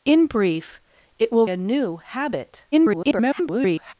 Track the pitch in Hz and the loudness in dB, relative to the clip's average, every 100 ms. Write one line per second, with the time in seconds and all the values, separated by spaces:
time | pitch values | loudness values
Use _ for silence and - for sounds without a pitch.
0 | - 320 320 220 190 160 - - _ _ | 4 2 2 0 -2 -2 -8 -20 _ _
1 | _ _ 226 226 220 185 190 277 226 165 | _ _ 0 2 2 0 -2 -2 -4 -8
2 | - 254 294 170 - - _ 302 330 262 | -12 -8 -6 -8 -10 -20 _ 2 4 2
3 | 311 - 240 285 349 208 269 160 - | 0 0 0 -2 -4 -2 -2 -2 -6